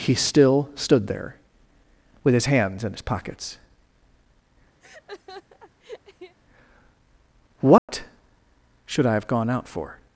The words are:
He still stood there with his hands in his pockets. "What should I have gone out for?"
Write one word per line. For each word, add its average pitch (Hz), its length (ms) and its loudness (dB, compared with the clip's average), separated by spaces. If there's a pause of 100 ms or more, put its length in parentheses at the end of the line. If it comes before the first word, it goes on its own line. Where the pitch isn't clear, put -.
He 131 140 0
still 139 580 2
stood 123 320 0
there - 300 -10 (880)
with 135 100 2
his 120 120 2
hands 113 420 0
in 98 80 -6
his - 80 -16
pockets. - 560 -10 (4000)
"What 151 400 4 (840)
should 131 200 -2
I 110 80 2
have 104 120 -2
gone 117 240 -2
out 127 200 -6
for?" - 320 -12 (140)